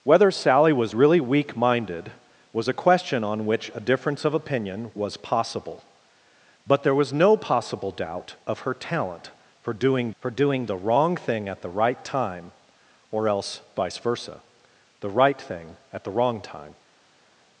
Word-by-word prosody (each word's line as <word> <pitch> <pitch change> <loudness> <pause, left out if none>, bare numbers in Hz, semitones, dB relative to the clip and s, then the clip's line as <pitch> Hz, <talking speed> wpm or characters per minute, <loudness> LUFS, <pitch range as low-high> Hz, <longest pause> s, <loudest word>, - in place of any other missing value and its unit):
Whether 185 +6 +7
Sally 155 -2 +5
was 115 -6 -1
really 150 +9 +6
weak 140 -1 0
minded 115 -8 0 0.4
was 115 +3 -2
a - - +1
question 180 -9 +3
on 105 +1 -3
which 110 +1 -1
a 115 - -8
difference 140 +6 -1
of 155 0 +1
opinion 115 -9 -4
was 100 -3 -5
possible, - - -4 0.8
but 140 0 +3
there 140 -2 +3
was 140 -2 +2
no 185 +9 +6
possible 120 - -2
doubt - - -9
of - - -4
her - - -3
talent - - -6 0.3
for 120 - -5
doing 125 -1 0
for 125 - -5
doing 135 -1 0
the 100 - -4
wrong 140 - +2
thing 110 -9 -4
at 95 - -10
the 90 - -8
right 115 +7 0
time 95 -11 -4 0.6
or 110 0 -1
else, 100 -2 -2
vice - - -3
versa, 120 0 -5 0.6
the 100 - -6
right 135 +6 +4
thing 85 -10 -12
at - - -11
the - - -8
wrong 120 -1 0
time. 75 -5 -16
120 Hz, 165 wpm, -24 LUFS, 105-140 Hz, 0.8 s, Whether